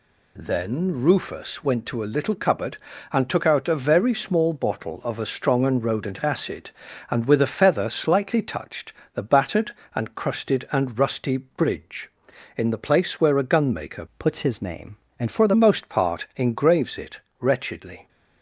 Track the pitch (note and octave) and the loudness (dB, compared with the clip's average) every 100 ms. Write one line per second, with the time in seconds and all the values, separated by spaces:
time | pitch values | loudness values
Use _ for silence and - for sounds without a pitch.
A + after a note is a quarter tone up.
0 | _ _ _ - E2 F2+ F#2 C3+ F#3 C#3 | _ _ _ -14 -4 -4 -2 -4 -2 0
1 | C3+ F#3+ - D2+ - - C#3+ A#2+ - A#2+ | 2 2 0 -12 -12 -4 -2 -2 -2 -6
2 | G#2+ B2+ F3 G#3 - - B2 - - - | -4 -4 -4 -2 0 0 -4 -8 -18 -20
3 | - C#3+ B2+ E3+ E3 D3 - D#3 C3 E3 | -2 0 0 2 2 2 2 -2 4 4
4 | A#3+ G#3+ - F3 E3 D3+ A2 - - F2 | 4 -2 0 0 0 0 -2 -2 -8 -6
5 | - A2 A2 - - B2 C3 C3 A2+ A2 | -6 -4 -6 -2 2 2 2 2 0 -2
6 | G2+ F#2+ D3 C3+ - - - _ - - | -4 -4 -4 -4 -6 -10 -12 _ -20 -18
7 | - A#2+ A#2 C#3+ C#3 - G3 B2+ G#2+ - | -4 -2 4 4 4 4 4 4 -4 -4
8 | - F#3 G3+ A#3 - - - - - - | 0 0 2 -2 -2 -8 -10 -14 -16 -20
9 | - - G#2 C#3 C#3 G#3 A3 - - - | -10 -10 4 4 4 -2 -2 -10 -8 -6
10 | A2 - - - - C3 - C#3 C3+ A2 | -6 -4 -6 -6 -2 -2 0 -2 -2 0
11 | C3+ - - C3 C3 - D3+ F2 _ - | 0 0 -4 -4 -6 -2 0 0 _ -16
12 | - _ _ - - - A2+ A2 - D3+ | -16 _ _ -20 -12 -2 -2 -2 2 2
13 | F3+ - D#3 C#3 C3 D#3+ C#3+ F2 D2+ - | 2 2 2 2 2 2 2 -2 -6 -12
14 | E2 _ D#3 - C#3 A2+ F#2+ E2+ - G#2 | -12 _ -2 0 -2 -2 -6 -8 -12 -18
15 | _ _ A#2+ - G#3+ A3+ A3 G3 - - | _ _ -6 0 2 6 4 4 -2 0
16 | F2+ E2+ - - B2 A2+ D3 E3+ B2+ - | 0 -2 -10 -2 -2 2 4 4 0 -6
17 | D2 - _ _ A#2+ B2 - F2+ F2+ F2 | -12 -16 _ _ 0 0 -4 -10 -14 -18
18 | _ _ _ _ | _ _ _ _